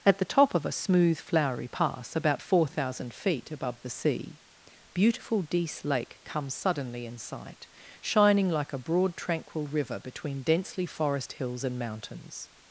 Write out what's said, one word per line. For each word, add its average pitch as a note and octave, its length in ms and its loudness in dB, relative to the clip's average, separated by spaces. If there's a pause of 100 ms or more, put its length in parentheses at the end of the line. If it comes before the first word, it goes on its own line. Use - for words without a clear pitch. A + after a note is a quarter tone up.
At F#3+ 120 8
the F#3+ 80 0
top C#4 300 4
of D3+ 100 2
a D3 60 -2
smooth, F3 480 4
flowery C3 480 0
pass - 480 -4
about D3 260 2
four E3+ 260 4
thousand B2+ 460 -6
feet - 380 -4
above C3 300 -6
the B2+ 80 -8
sea, - 520 -2 (520)
beautiful G#3+ 480 2
Dease F3 440 -2
Lake C#3 380 -2
comes C#3 300 -6
suddenly B2+ 520 -2
in A#2 120 -10
sight, - 500 -12 (340)
shining G3+ 480 6
like D3+ 240 0
a C#3 40 -4
broad E3+ 380 2
tranquil D#3+ 520 -4
river C3+ 320 -2
between C#3 440 -6
densely F3+ 420 2
forest C#3+ 480 -2
hills B2 300 -4
and B2 140 -2
mountains. - 720 -8 (200)